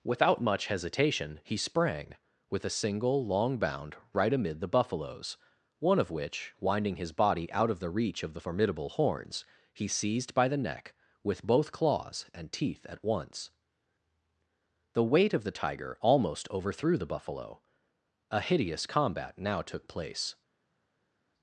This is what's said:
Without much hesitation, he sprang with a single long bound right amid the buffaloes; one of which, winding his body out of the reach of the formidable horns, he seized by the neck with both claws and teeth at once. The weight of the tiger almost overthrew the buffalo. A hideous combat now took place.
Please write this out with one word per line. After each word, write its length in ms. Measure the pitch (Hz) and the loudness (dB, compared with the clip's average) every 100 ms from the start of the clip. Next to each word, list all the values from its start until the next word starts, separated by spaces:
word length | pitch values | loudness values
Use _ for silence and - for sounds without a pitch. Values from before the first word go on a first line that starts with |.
Without 380 | - 120 151 - | -2 2 4 4
much 260 | 117 98 - | 2 2 0
hesitation, 720 | 98 82 - 151 - 76 76 | -2 -2 2 2 2 -6 -8
he 140 | - 107 | -6 -4
sprang 580 | - 170 170 78 73 - _ _ _ | -2 0 0 -2 -8 -18 _ _ _
with 160 | 98 | -4
a 60 | 95 | -2
single 520 | - 110 104 123 139 | -2 -2 0 2 0
long 320 | 113 95 120 127 | 2 2 2 2
bound 380 | 87 69 76 - _ | 0 -2 -10 -14 _
right 200 | 101 104 | 0 2
amid 260 | 135 90 78 | 2 0 -2
the 80 | 92 | 2
buffaloes; 720 | 127 117 80 71 64 - - _ _ _ _ | 2 2 -2 -6 -8 -12 -12 _ _ _ _
one 220 | 165 190 | 2 2
of 100 | 98 | 2
which, 460 | 80 73 - - _ | -2 -4 -8 -12 _
winding 360 | 95 104 104 | 0 2 0
his 160 | 90 87 | -2 -6
body 400 | 78 104 85 82 | 4 4 4 -2
out 180 | 101 117 | 0 0
of 100 | 92 | 0
the 120 | 87 | -2
reach 320 | 95 113 - | 0 -2 -2
of 100 | 82 | -8
the 80 | 80 | -6
formidable 520 | 87 87 107 78 71 | -6 0 0 0 -4
horns, 540 | - 143 69 50 - - _ _ | 0 0 0 -6 -12 -12 _ _
he 140 | - 104 | -6 -4
seized 460 | - 104 117 123 | -2 -2 -2 0
by 120 | - 127 | 2 4
the 100 | 143 | 2
neck 380 | 107 64 - _ _ _ | -2 -6 -14 _ _ _
with 180 | 101 92 | -2 -2
both 300 | 101 127 151 | 4 4 4
claws 540 | - 160 113 - - - | 0 2 2 -2 -12 -12
and 200 | - 80 | -12 -10
teeth 340 | - 127 76 - | -4 -4 -4 -12
at 140 | 87 | -6
once. 480 | 104 104 71 - - _ _ _ _ _ _ _ _ _ _ _ _ _ _ | 0 0 -2 -12 -14 _ _ _ _ _ _ _ _ _ _ _ _ _ _
The 100 | - | 0
weight 320 | 117 151 208 | 4 6 4
of 80 | 156 | 2
the 80 | 104 | -2
tiger 480 | - 78 69 69 64 | -2 -4 -4 -8 0
almost 480 | 110 139 90 73 - | 6 6 4 -2 -6
overthrew 480 | 95 95 - 160 160 | -4 -4 -2 0 0
the 80 | |
buffalo. 560 | 76 78 - 69 57 53 _ _ _ _ _ _ _ | 0 -6 -6 -8 -10 -14 _ _ _ _ _ _ _
A 100 | 107 | -2
hideous 460 | - 175 92 76 - | 2 0 0 -4 -2
combat 500 | 147 135 73 65 - | 0 0 -2 -8 -6
now 260 | 98 95 | -4 -2
took 260 | - - - | -4 -10 -8
place. 480 | 95 73 - - - _ _ _ _ _ _ _ _ _ _ | -8 -8 -8 -10 -10 _ _ _ _ _ _ _ _ _ _